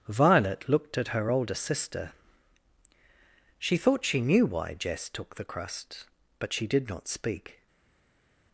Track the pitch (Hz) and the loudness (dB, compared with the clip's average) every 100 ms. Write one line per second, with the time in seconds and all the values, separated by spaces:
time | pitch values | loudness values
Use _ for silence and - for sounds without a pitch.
0 | - 107 156 175 98 - - 151 - - | -4 4 8 8 4 -2 2 2 2 -6
1 | 120 113 107 131 110 - - 147 - 90 | -2 -2 0 0 0 -6 -4 -4 -4 -8
2 | 87 - _ _ _ _ _ _ _ _ | -10 -14 _ _ _ _ _ _ _ _
3 | _ _ _ _ _ _ - 175 - 269 | _ _ _ _ _ _ -2 2 4 2
4 | - 135 120 208 190 85 82 85 90 80 | 0 0 4 4 4 0 -4 -6 -6 -6
5 | - - 98 - 104 92 95 - - - | -8 -12 -12 -12 -10 -8 -10 -12 -14 -18
6 | - _ _ _ 107 - 107 139 123 90 | -20 _ _ _ -6 -4 0 0 0 -10
7 | - - 120 95 - - _ _ _ _ | -10 -6 -6 -6 -12 -20 _ _ _ _
8 | _ _ _ _ _ | _ _ _ _ _